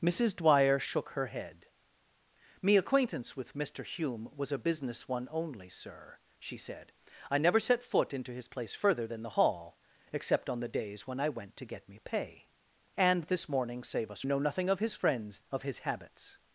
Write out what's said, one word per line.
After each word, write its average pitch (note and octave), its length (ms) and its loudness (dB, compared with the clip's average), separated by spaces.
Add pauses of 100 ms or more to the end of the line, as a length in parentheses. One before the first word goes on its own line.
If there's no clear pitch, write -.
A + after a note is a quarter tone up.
Missus F#3+ 300 6
Dwyer C#3 460 6
shook - 300 -2
her C3+ 180 -4
head. F#2 400 -10 (920)
"Me G3+ 160 4
acquaintance G3 600 2
with B2+ 200 -8
Mister C#3 280 -4
Hume A#2+ 520 -4
was C#3 160 -2
a C#3 60 0
business C#3 500 0
one B2+ 220 -2
only, C#3+ 400 -6
sir," D#2+ 480 -4 (220)
she - 180 -8
said. - 340 -4 (380)
"I C#3+ 80 2
never E3+ 220 4
set A#3+ 240 4
foot - 280 0
into C3 200 -6
his B2 160 -8
place - 260 -6
further C3+ 320 2
than A2+ 160 -8
the A2+ 160 -4
hall F#2 400 2 (340)
except - 380 2
on B2 100 -4
the A#2+ 80 -4
days A2 380 -4
when C3 140 -6
I D3 100 0
went A2 280 -8
to C3 80 -10
get A2 220 -12
me G2+ 120 -18
pay - 500 -6 (480)
and F3+ 280 2
this - 220 0
morning, B2 360 -2
save A2+ 280 0
us G2+ 140 -6
know C#3 140 0
nothing D3+ 320 0
of F#3+ 80 2
his A3 160 0
friends A#2 540 0
of C3 140 -4
his C#3 160 -2
habits?" - 580 -6 (160)